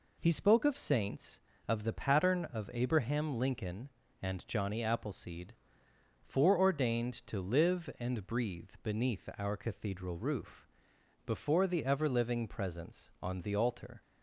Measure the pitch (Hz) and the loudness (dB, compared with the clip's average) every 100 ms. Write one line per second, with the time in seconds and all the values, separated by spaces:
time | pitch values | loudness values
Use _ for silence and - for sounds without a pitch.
0 | _ _ 170 165 202 226 294 254 - 123 | _ _ 0 2 6 6 6 0 2 2
1 | 101 143 - - _ _ - 110 107 - | 2 -4 -10 -12 _ _ -2 0 0 -2
2 | - 143 180 180 175 117 98 120 123 156 | 2 4 4 0 -2 -4 -4 -2 2 2
3 | 113 147 156 123 131 127 90 92 139 _ | 2 0 0 0 0 0 -4 -6 -10 _
4 | _ _ 95 92 - 110 98 110 113 117 | _ _ -4 -4 -2 -2 0 0 0 0
5 | 107 - - 85 90 - _ _ _ _ | -2 -8 -8 -8 -10 -14 _ _ _ _
6 | _ _ - 135 160 180 190 151 120 117 | _ _ -4 2 4 6 2 2 0 0
7 | 120 - - 101 92 127 170 180 160 - | -2 -4 -4 -4 2 4 4 0 -6 -6
8 | 120 120 95 120 113 87 92 - 110 107 | -4 -4 -2 -2 0 -4 -10 -6 -2 0
9 | 127 101 - - 101 104 - - 107 92 | 0 -2 -6 -4 -4 -2 -4 -4 -4 -4
10 | 90 85 123 127 - - - _ _ _ | -4 -4 -2 -4 -6 -18 -20 _ _ _
11 | _ _ - 110 - 165 185 175 135 139 | _ _ -4 -4 2 2 2 0 0 0
12 | 151 123 117 120 113 - 98 85 82 - | 2 2 2 0 -2 -2 -2 -2 -8 -10
13 | - - 92 92 95 101 120 - - - | -16 -6 -4 -2 0 2 0 -2 -14 -14
14 | _ _ | _ _